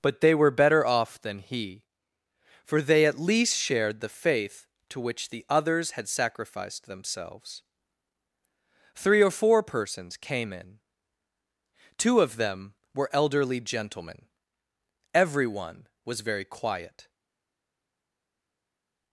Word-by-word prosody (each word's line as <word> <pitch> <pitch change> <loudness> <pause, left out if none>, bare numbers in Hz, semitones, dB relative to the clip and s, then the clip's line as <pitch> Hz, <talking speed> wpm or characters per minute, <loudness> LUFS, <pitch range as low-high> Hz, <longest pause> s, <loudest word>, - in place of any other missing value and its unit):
But 140 - -1
they 160 0 +7
were 150 -2 +5
better 150 +3 +5
off 120 -2 0
than 105 -2 -8
he, 105 -1 -9 0.8
for 150 +1 +1
they 155 +1 +5
at 150 -2 +1
least 220 +8 +3
shared 110 -1 -1
the - - -7
faith 100 -2 -2 0.2
to - - -10
which 120 -1 -6
the 115 -1 -13
others 165 +2 +1
had 110 -5 -9
sacrificed - - -5
themselves. 95 -1 -10 1.3
Three 210 +2 +4
or 195 -2 +6
four 220 +3 +4
persons 95 - -7
came 120 -6 -5
in; 95 +3 -16 1.2
two 235 +1 +5
of 110 -3 +2
them 100 -3 -4 0.2
were 140 0 -3
elderly 140 -3 +1
gentlemen. 105 -7 -8 0.9
Everyone 125 - 0 0.2
was 120 -2 -6
very 105 -3 -4
quiet. - - -8
125 Hz, 115 wpm, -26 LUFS, 105-155 Hz, 1.3 s, they